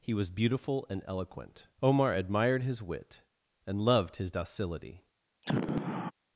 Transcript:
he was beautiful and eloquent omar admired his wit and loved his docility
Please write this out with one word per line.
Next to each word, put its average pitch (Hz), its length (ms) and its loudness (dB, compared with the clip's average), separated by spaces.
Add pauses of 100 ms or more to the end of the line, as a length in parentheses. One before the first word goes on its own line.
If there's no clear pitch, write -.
he 117 120 -2
was 101 160 0
beautiful 120 580 0
and 98 160 -6
eloquent 92 600 -8 (160)
omar 135 320 4
admired 104 480 2
his 123 180 -4
wit - 400 -10 (460)
and 98 120 -2
loved 107 360 6
his 90 160 -4
docility 87 760 -6 (1300)